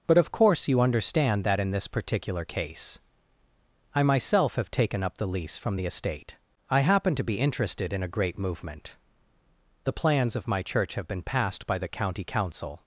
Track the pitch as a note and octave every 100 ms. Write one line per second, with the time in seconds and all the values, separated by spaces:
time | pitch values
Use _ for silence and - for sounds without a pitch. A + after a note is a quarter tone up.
0 | - E3 E3 - A3 E3+ - B2+ B2+ A#2+
1 | - D#3 C3+ G2+ G2+ G2 G2 G2 - -
2 | - G#2+ - F2+ E2 - D#2+ D#2+ - -
3 | _ _ _ _ _ _ _ _ _ C#3+
4 | C#3+ C3+ - G3+ C#3 - G#2+ - A2+ G2
5 | F#2+ - G2 F#2 D#2+ - - G2 F2+ -
6 | G2 D2+ - - _ _ _ C3+ C#3 G3
7 | F#3+ C3+ G2 G#2 C#3+ - G#2+ - F#2 F#2+
8 | F#2 G#2+ F#2+ F#2 F#2+ E2+ D#2 D#2 - -
9 | _ _ _ _ _ _ _ _ - -
10 | D#3+ D3 A#2+ A2+ G#2+ G2 - A#2+ G2 -
11 | F2 F#2 - C3 G#2 - - F#2 F2+ -
12 | G2+ F2+ F#2 A#2 F#2 - C#2+ D2